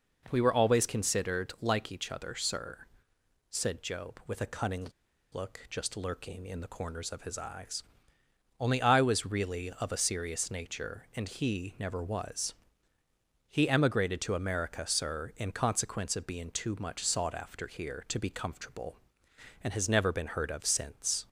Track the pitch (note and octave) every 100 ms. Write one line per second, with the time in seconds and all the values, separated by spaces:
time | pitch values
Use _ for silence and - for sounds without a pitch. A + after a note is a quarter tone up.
0 | _ _ - B2+ B2 A#2+ A2+ A#2+ - A#2
1 | F#2+ G2+ F#2 F2+ F#2+ - A2+ A2 - F#2+
2 | - - - - - - - - - -
3 | _ _ _ _ _ - G#2 F2 - F2+
4 | F#2 - - - - - G#2+ F#2 F2+ _
5 | _ _ _ F#2 F#2+ - - - - G#2+
6 | F2+ F2 - F#2+ F#2+ F#2 F2+ - F2 D#2+
7 | E2 F2 - - - F#2 - - - -
8 | _ _ _ _ _ _ A#2+ B2+ A#2+ C3
9 | B2+ G#2+ F#2+ G2+ F#2 F2 F2+ - G#2 -
10 | - F2 E2+ D#2+ - F#2 E2+ - - -
11 | - - G2 - C3+ G2 F#2+ - F#2+ F#2
12 | F2 G#2 - - - - _ _ _ _
13 | _ _ _ _ _ - D3 C3+ C#3+ G#2+
14 | F#2 F#2 - F#2 F#2+ F2+ E2 - D#2+ -
15 | D2+ D#2 D#2+ - G2 - A#2 - - -
16 | F#2 - E2+ E2+ E2+ - A#2 G2+ F#2 -
17 | - - F2 D#2+ D#2+ - D#2 - D#2 B1+
18 | - A#2 G2+ - F#2 - - - - -
19 | _ _ _ - - - B2 G#2 G2+ A2
20 | F#2+ F2 D#2 - D2 D2 - - D2 -
21 | - - -